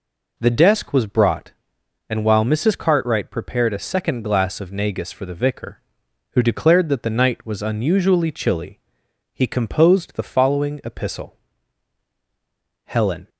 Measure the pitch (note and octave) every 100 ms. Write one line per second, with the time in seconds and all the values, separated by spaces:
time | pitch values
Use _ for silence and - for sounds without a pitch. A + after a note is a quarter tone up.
0 | _ _ _ _ A2+ A#2+ D#3+ A2+ - C#3
1 | G#2+ - G2 E2 - _ _ _ _ _
2 | _ A2 G#2+ G#2+ A2+ D3+ A3 - - D3
3 | B2 A2 - - - B2 A#2 G2+ - F#3
4 | - B2 G#2 G2+ F#2+ - F#2 G2 G#2 F#2+
5 | E2+ - F2+ F2 B2+ - - - _ _
6 | _ _ _ B2+ A#2 A2 D#3+ F3+ E3 C#3
7 | - A2 B2+ A2+ A2+ G#2 G#2 A2 B2+ G3
8 | F#3 F3+ E3 - A#2+ E2+ E2+ - _ _
9 | _ _ _ _ B2+ B2+ A2+ - E3 F#3
10 | - - - - C3+ C#3+ D3 D3 A#2 -
11 | G#2 - - _ _ _ _ _ _ _
12 | _ _ _ _ _ _ _ _ _ A#2+
13 | G#2 E2 -